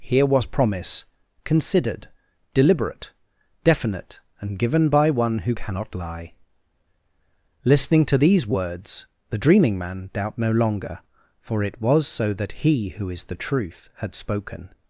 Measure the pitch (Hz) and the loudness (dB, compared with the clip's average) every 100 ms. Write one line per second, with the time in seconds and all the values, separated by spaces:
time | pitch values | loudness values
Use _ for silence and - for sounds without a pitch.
0 | - 127 139 135 - - 117 95 - - | 0 0 2 2 0 0 0 0 -4 -6
1 | - _ _ _ - 156 - 185 123 - | -8 _ _ _ 0 0 2 0 0 -6
2 | - - _ _ _ - 143 165 95 - | -14 -20 _ _ _ 2 4 4 -2 -6
3 | - _ _ _ _ _ 160 156 117 95 | -20 _ _ _ _ _ 2 2 0 -6
4 | - - _ _ 101 95 117 160 160 147 | -10 -20 _ _ -8 -4 0 2 4 4
5 | 156 127 117 110 87 117 - 92 110 92 | 2 2 0 0 -2 -4 -4 -4 -6 -8
6 | 85 82 87 _ _ _ _ _ _ _ | -8 -10 -14 _ _ _ _ _ _ _
7 | _ _ _ _ _ _ 120 143 - 160 | _ _ _ _ _ _ 2 4 4 2
8 | 147 135 151 196 107 98 90 87 95 - | 4 4 4 4 0 -4 -4 -8 -12 -14
9 | - _ _ 110 131 208 135 95 90 95 | -16 _ _ 0 4 6 4 0 -6 -8
10 | 92 107 104 113 113 113 113 104 - 85 | -8 -6 -6 -2 0 2 2 0 -6 -12
11 | _ _ _ _ - 107 101 - 110 156 | _ _ _ _ -6 -4 -4 -4 0 2
12 | 147 - 107 98 104 - 151 143 98 - | 0 -2 -2 -2 -6 -2 0 0 -4 -6
13 | 95 90 - 90 - 135 92 - - - | -8 -8 -10 -8 -4 -4 -4 -12 -20 -10
14 | 101 - - 104 101 - 90 _ | -8 -8 -4 -6 -6 -14 -16 _